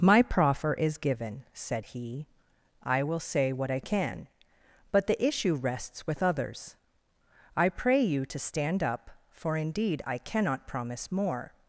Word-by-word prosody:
"My 205 Hz, +6 st, +10 dB
proffer 150 Hz, -, +3 dB
is 155 Hz, -1 st, 0 dB
given," 130 Hz, -5 st, -3 dB
said 115 Hz, -3 st, -4 dB
he. 125 Hz, +4 st, -9 dB, 0.6 s
"I 130 Hz, +2 st, +2 dB
will 165 Hz, +2 st, -1 dB
say 135 Hz, -4 st, +1 dB
what 135 Hz, 0 st, -2 dB
I 130 Hz, -, +1 dB
can; 200 Hz, +7 st, -2 dB, 0.6 s
but 200 Hz, -2 st, +4 dB
the 215 Hz, +3 st, +2 dB
issue 270 Hz, -, +3 dB
rests 125 Hz, -2 st, -4 dB
with 155 Hz, +1 st, -3 dB
others. 180 Hz, -7 st, -1 dB, 0.8 s
I 170 Hz, +3 st, +6 dB
pray 250 Hz, +8 st, +3 dB
you 140 Hz, -, +1 dB
to 145 Hz, -, -7 dB
stand 160 Hz, +6 st, -1 dB
up, 120 Hz, -5 st, -2 dB, 0.2 s
for 160 Hz, -1 st, -3 dB
indeed 160 Hz, +1 st, -1 dB
I 125 Hz, -, -3 dB
cannot 180 Hz, -, -1 dB
promise 120 Hz, +5 st, -6 dB
more." 190 Hz, -8 st, -2 dB
155 Hz, 155 wpm, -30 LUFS, 130-185 Hz, 0.8 s, My